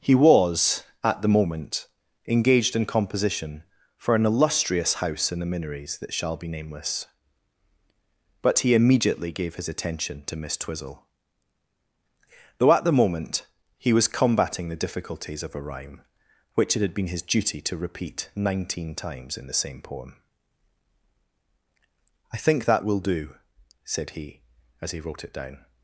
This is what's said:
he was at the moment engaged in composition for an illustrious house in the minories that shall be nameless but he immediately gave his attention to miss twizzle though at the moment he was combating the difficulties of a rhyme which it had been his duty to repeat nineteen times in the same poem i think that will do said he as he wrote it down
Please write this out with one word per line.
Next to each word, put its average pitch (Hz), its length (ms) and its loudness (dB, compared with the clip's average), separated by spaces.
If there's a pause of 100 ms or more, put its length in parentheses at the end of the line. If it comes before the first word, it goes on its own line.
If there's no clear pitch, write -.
he 135 120 6
was 113 680 6 (200)
at 110 180 0
the 104 60 0
moment 90 580 2 (420)
engaged 120 480 4
in 113 120 0
composition 95 760 -2 (340)
for 120 180 0
an 110 100 4
illustrious 110 720 2
house 80 340 -4
in 87 100 -6
the 87 60 -4
minories 76 520 -6
that - 160 -10
shall 82 240 -6
be 85 100 -10
nameless 78 580 -8 (1400)
but - 180 2
he 123 140 4
immediately 113 560 4
gave 85 260 -6
his - 120 -8
attention 80 600 -6
to 82 100 -8
miss 76 180 -6
twizzle 71 500 -10 (1500)
though 135 120 8
at 165 140 4
the 165 80 4
moment 90 520 2 (320)
he 123 140 2
was 110 160 6
combating 104 640 0
the 82 120 -6
difficulties 85 640 -6
of 78 100 -10
a 73 60 -8
rhyme 69 440 -12 (500)
which - 240 2
it 104 40 0
had 95 120 0
been 95 140 -2
his 87 140 -4
duty - 380 -2
to - 160 -6
repeat - 600 -8
nineteen 95 600 -4
times 65 400 -10
in 67 120 -12
the 64 120 -2
same 67 220 -8
poem 69 340 -12 (2250)
i 113 60 -10
think 156 260 2
that 110 220 4
will 101 160 2
do 82 340 -2 (480)
said - 280 -6
he 76 320 -12 (360)
as 87 120 -8
he 80 100 -10
wrote 78 240 -10
it - 80 -18
down 69 320 -12 (180)